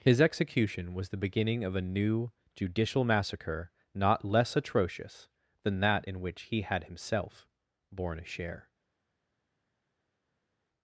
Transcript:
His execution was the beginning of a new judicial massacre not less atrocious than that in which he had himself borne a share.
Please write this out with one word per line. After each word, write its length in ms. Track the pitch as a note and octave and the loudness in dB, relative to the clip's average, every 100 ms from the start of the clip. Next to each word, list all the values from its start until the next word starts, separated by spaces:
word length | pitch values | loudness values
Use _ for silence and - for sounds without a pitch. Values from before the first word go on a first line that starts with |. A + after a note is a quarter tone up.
His 180 | C3+ A#2+ | 6 6
execution 760 | D#3+ - D#3+ - G#2+ - F2 | 4 2 -2 0 0 -2 -8
was 140 | F2+ F#2+ | -6 -6
the 160 | G2 | -4
beginning 380 | G2 A2+ A2 A#2 | -2 0 0 0
of 120 | F#2+ | -2
a 60 | F#2+ | -2
new 500 | F#2 F#2+ G#2 A2 A#2 _ _ | -2 0 2 0 -2 _ _
judicial 480 | - F#2+ F2 A2 C#3 | -6 -4 0 0 2
massacre 680 | B2 G#2+ G2 - - D#2+ F2+ _ _ | 2 2 0 -6 -6 -6 -8 _ _
not 320 | G2 G2 G#2+ | 2 4 4
less 300 | G2+ A2 B2 | 4 2 4
atrocious 760 | D3+ - A2+ F2+ - - - - _ _ _ | 0 2 2 2 -2 -14 -16 -20 _ _ _
than 180 | G#2+ F#2+ | -4 2
that 240 | G#2 G2+ | 2 2
in 180 | - F#2 | -2 -6
which 220 | F2+ - | -6 -8
he 200 | - A2+ | -4 -4
had 220 | F#2+ F#2 | -2 -4
himself 680 | - F2 - G#2+ - - _ _ _ _ _ | -6 -14 -4 -4 -4 -14 _ _ _ _ _
borne 280 | F#2+ F2+ D#2+ | -6 -6 -6
a 60 | |
share. 440 | E2+ - E2+ E2 _ _ _ _ _ _ _ _ _ _ _ _ _ _ _ _ _ _ _ _ _ _ | -10 -10 -8 -10 _ _ _ _ _ _ _ _ _ _ _ _ _ _ _ _ _ _ _ _ _ _